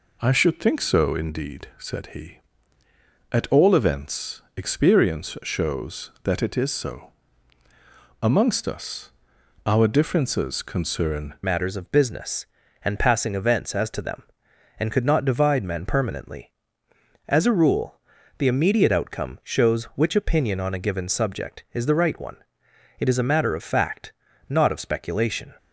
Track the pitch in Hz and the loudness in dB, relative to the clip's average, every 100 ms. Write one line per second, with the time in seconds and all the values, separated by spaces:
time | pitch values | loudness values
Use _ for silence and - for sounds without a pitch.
0 | _ _ 120 131 175 - 220 311 - 87 | _ _ 2 4 2 2 0 0 2 2
1 | 73 78 80 78 73 67 - - - - | 2 0 -4 -6 -8 -10 -16 -16 -10 -10
2 | - 76 78 - _ _ _ _ _ _ | -10 -14 -14 -18 _ _ _ _ _ _
3 | _ _ _ 117 - 139 190 175 101 71 | _ _ _ -2 4 4 6 6 2 -2
4 | 73 - - - _ - - - 151 208 | -6 -10 -10 -14 _ -10 -8 2 4 6
5 | 104 80 - - - - 80 69 69 - | 4 0 -8 -10 -8 -2 -2 -2 -8 -12
6 | - _ - 90 110 120 139 - - 62 | -16 _ -4 -2 -2 -2 -4 -4 -8 -10
7 | - _ _ _ _ _ _ _ _ - | -18 _ _ _ _ _ _ _ _ -20
8 | _ _ 110 151 247 - - - - - | _ _ 2 4 2 0 -6 -8 -12 -14
9 | - _ _ _ _ _ - 110 110 131 | -16 _ _ _ _ _ 0 4 4 4
10 | 156 170 131 - 67 - - 92 82 - | 2 0 0 -2 -4 -6 -6 -4 -4 -2
11 | 82 76 71 - 95 85 92 98 90 143 | -2 -2 -8 -8 -4 -2 -2 -6 0 2
12 | 127 - - - - _ _ _ - 101 | 2 -4 -10 -10 -12 _ _ _ -6 2
13 | 127 117 113 98 107 113 - 98 107 - | 2 2 0 -2 0 0 -2 -4 -4 -4
14 | 78 50 _ _ _ _ _ - 113 131 | -8 -10 _ _ _ _ _ -6 -2 0
15 | 123 151 139 123 147 139 92 82 87 139 | 2 2 2 2 2 2 -2 -4 -2 -2
16 | 123 71 - - - _ _ _ _ _ | -2 -6 -10 -14 -14 _ _ _ _ _
17 | _ _ - 151 202 202 156 80 50 _ | _ _ 0 2 2 4 4 4 -2 _
18 | _ _ _ _ 135 127 170 220 143 92 | _ _ _ _ 0 4 2 4 4 4
19 | - - 67 64 - - 117 113 117 - | -2 -6 -8 -8 -4 2 4 2 -4 0
20 | 160 208 - 156 123 95 92 95 101 95 | 2 2 2 2 2 -2 -2 -2 -2 -2
21 | 90 - 107 - - - _ 120 123 151 | -4 -2 -2 -2 -10 -12 _ -4 0 2
22 | 170 - - - _ _ _ _ _ - | 0 -2 -12 -14 _ _ _ _ _ -2
23 | 127 123 123 156 113 80 - 131 80 - | 0 2 2 0 0 -4 -2 -2 -2 -6
24 | - _ _ _ _ 147 135 76 - 76 | -16 _ _ _ _ 0 0 0 -6 -6
25 | - 87 117 - - - _ | -4 -2 -2 -4 -10 -20 _